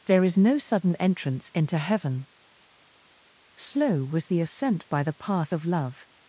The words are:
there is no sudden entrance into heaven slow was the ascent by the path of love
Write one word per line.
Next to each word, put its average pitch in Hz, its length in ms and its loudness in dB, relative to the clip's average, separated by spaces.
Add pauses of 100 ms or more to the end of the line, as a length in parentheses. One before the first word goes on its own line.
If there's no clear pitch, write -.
there 185 180 6
is 185 140 2
no 226 200 6
sudden 185 380 0
entrance 156 580 -2
into 160 240 0
heaven 147 480 -2 (1300)
slow 226 500 0
was 156 220 -4
the 170 140 0
ascent 175 480 -2
by 143 140 0
the 156 120 -2
path 180 400 -2
of 160 120 -4
love 156 420 -4 (220)